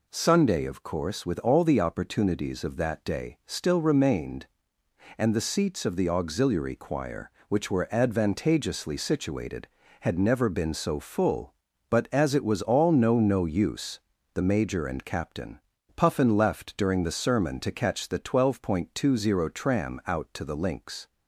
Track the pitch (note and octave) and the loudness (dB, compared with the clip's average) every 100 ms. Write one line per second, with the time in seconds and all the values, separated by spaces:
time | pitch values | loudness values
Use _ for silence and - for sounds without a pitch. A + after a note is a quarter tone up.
0 | _ - - E3+ C#3 E2 C2+ C2 - E2 | _ -2 4 6 6 2 -2 -8 -8 -4
1 | D2+ - F2 F2 A2+ D3 E3 B2+ E2+ - | -4 -6 -6 -2 2 4 4 2 2 -2
2 | F2+ - G2+ E2 C#2 B1+ D#2+ C#2 D#2+ D#2 | -4 0 0 0 -4 -6 -6 -4 -4 -4
3 | - D2 B1 - - - F3 F3+ D#3 C#3 | -6 -6 -6 -14 -12 -4 0 2 4 4
4 | C3+ G2 C2+ C2 - _ _ _ _ _ | 4 2 -2 -10 -14 _ _ _ _ _
5 | - - A2+ G#2+ - - G3+ - A2+ F2 | -20 -2 0 0 0 0 -2 -2 -4 0
6 | F2 F2 E2 E2 C#3 F#2 C2+ C2 - C#2 | 0 0 -2 0 2 2 -2 -8 -8 -8
7 | B1+ G#1+ A1 _ _ G2+ - F#2+ E2 A2+ | -6 -10 -14 _ _ -2 0 -2 0 0
8 | B2 G#2+ G#2+ F#2+ D#3 D#3+ G#2+ E2+ - D2 | 2 2 0 0 0 0 0 -6 -6 -8
9 | - D3+ - C2+ A#1+ A#1+ - _ _ _ | -4 -4 -4 -8 -8 -12 -14 _ _ _
10 | A#2+ F2 G2+ B2+ A#2+ F2 D#2+ D#2 - D2+ | -4 2 2 2 0 0 -2 -4 -4 -6
11 | - - F3+ C2 A#1 _ _ _ _ A#2 | -6 0 0 0 -8 _ _ _ _ 0
12 | - C3+ D3+ C#3 G2+ G2+ G2+ B2+ E3+ D3+ | 2 0 2 2 0 -2 2 2 4 4
13 | A2+ A#2+ G#2 G2 E2+ E2 F#2 G#1+ - - | 4 4 4 2 0 0 0 -2 -12 -14
14 | _ _ _ - F#2 G#2 G#2 F#2 C2+ C2 | _ _ _ -2 2 2 0 -2 -4 -6
15 | - F2 D#2 - A1 - _ _ _ - | -6 -6 -6 -10 -12 -16 _ _ _ 0
16 | E3+ - B2+ G#2 G#2+ E2+ - - F#2+ F#2 | 0 4 2 4 2 0 -12 -2 0 2
17 | E2+ - - B2 D#2+ D2+ - - G2+ - | 0 -2 0 0 0 -4 -8 -2 -4 -2
18 | - F2+ - B2+ C3+ B2+ - F#2 - - | -6 -8 -2 0 0 -2 -2 -2 -2 -2
19 | C#3+ B2 G#2 F#2+ D#2+ - C#3 A#2+ C2+ B1+ | 0 2 2 0 -2 -4 -2 -2 -4 -8
20 | - E2 - - C2+ D2 F#2 C#2 - - | -4 -4 -6 -10 -8 -4 -2 -4 -10 -16
21 | - _ | -16 _